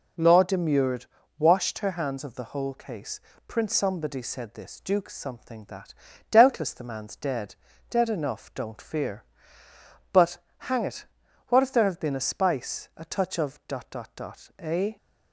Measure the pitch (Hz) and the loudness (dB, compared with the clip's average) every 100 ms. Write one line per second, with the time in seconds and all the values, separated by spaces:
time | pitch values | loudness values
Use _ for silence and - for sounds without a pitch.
0 | _ - 165 175 185 185 170 143 131 123 | _ 2 6 6 6 0 2 2 2 -2
1 | - _ _ _ 156 190 - - 196 170 | -8 _ _ _ 4 4 0 -4 -4 -2
2 | 147 135 139 123 117 139 139 131 - 110 | -4 -4 -8 -10 -8 -6 -6 -8 -12 -12
3 | - - _ - - 233 220 - 196 180 | -10 -14 _ -20 -6 -4 -2 -2 -2 -2
4 | 147 135 120 - 113 - 95 - - 202 | -6 -6 -8 -10 -10 -12 -14 -14 -4 -4
5 | 196 - 135 120 - 110 101 98 - - | -4 -12 -10 -12 -14 -16 -12 -14 -16 -20
6 | - - _ 220 262 - 147 - 120 110 | -20 -20 _ 8 8 6 -8 -8 -10 -10
7 | 107 - 139 123 104 - _ - _ 233 | -10 -8 -4 -4 -6 -14 _ -20 _ -2
8 | 233 196 147 110 - - 113 104 - 156 | 0 0 -2 -4 -8 -8 -8 -8 -8 -4
9 | 131 104 _ _ _ - - - - - | -4 -6 _ _ _ -20 -20 -20 -20 -20
10 | _ 190 170 - _ _ - 254 165 - | _ 4 4 0 _ _ -4 -2 -2 -8
11 | - _ _ _ _ 247 262 247 202 175 | -18 _ _ _ _ 4 4 4 2 2
12 | 151 135 - - 190 139 - - - - | -4 -2 -6 0 0 0 -6 -12 -14 -18
13 | 165 - 185 - 143 - - 131 - 127 | -8 -4 -2 -2 -4 -6 -10 -10 -8 -12
14 | 110 - 101 - - - 165 170 202 220 | -12 -12 -12 -12 -20 -12 -6 -2 -4 -6
15 | _ _ _ | _ _ _